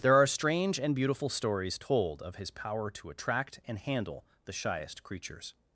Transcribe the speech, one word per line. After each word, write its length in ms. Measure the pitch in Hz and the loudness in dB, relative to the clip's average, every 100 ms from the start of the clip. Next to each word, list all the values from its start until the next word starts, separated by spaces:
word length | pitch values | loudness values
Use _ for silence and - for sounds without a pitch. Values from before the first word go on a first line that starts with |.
There 140 | 131 | 8
are 100 | 135 | 8
strange 540 | 135 - 151 165 196 156 | 8 4 0 2 0 0
and 160 | 147 | 0
beautiful 340 | 135 135 135 139 | 2 2 2 -2
stories 480 | - 117 98 92 - | 0 0 0 -2 -4
told 460 | - 131 87 73 | 2 2 2 -2
of 140 | 87 92 | -10 -8
his 120 | 98 | -10
power 400 | - 107 110 107 | -8 -6 -4 -4
to 220 | - 85 | -8 -14
attract 480 | - - 120 135 - | -8 -2 -2 -2 -10
and 120 | - 107 | -8 -8
handle 480 | - 127 92 69 _ _ | -2 -2 -2 -8 _ _
the 60 | - | -12
shyest 520 | 98 113 85 73 - | -6 -4 -4 -6 -14
creatures. 500 | - 92 - 80 - _ _ | -10 -10 -10 -14 -16 _ _